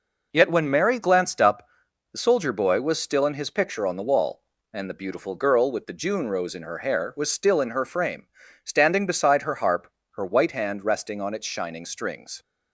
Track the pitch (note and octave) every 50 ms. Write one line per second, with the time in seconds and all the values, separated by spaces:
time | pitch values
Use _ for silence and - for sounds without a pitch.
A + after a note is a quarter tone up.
0 | _ _ _ _ _ _ - D3+ E3 E3 E3 E3+ D#3 C#3+ C#3 D3 F3 A3+ B3+ A#3+
1 | - F3 F3+ F3+ F3+ - - - A2+ G#2 G#2 - _ _ _ _ _ _ _ _
2 | _ _ - - - A#3 B3 A#3+ E3+ C#3 G#2+ F#2+ G2+ F#2 F2+ G#2+ B2+ D#3 D#3+ -
3 | - - - C#3 C#3 D3 C#3+ C#3 D3 - _ - B2+ - - A2+ G2+ F#2 F2+ F#2
4 | G#2 B2 C#3 A#2 E2 B1 - _ _ _ _ _ _ _ - G#2 F#2+ F#2 F2+ D#2
5 | F#2+ F#2+ F2 F2 - G2 F#2+ - - C#3 C3 A#2 B2 C#3 B2 G#2 - - F2+ -
6 | C#3 F#3 G3+ F#3+ C#3+ A2 G2 F#2 F2+ E2+ E2 F2 D#2 E2 E2 D#2+ - C3+ B2 F2+
7 | F2 A2+ - C#3+ D3+ D3+ - - - G3 G3 D#3 C3+ A#2 A#2 C3 B2+ - - F3
8 | F3 C3 E2 - _ _ _ _ - - - _ _ - - D3+ D3 D#3+ F3 G3
9 | G3+ F3 E3+ - - C#3+ C#3+ C#3+ - D3+ C3+ - A#2+ F#2+ F2 F2 - _ _ _
10 | _ _ _ - G2 F2+ F#2+ B2+ D#3+ D#3+ - C3 G#2+ G2+ G2+ G2+ F#2+ G#2+ G#2 -
11 | - - G#2 G#2 G2 G2+ G#2+ G#2 - - - G#2+ F#2 E2+ E2 E2+ E2+ - - -
12 | A#2 F#2+ D2+ - - - - - _ _ _ _ _ _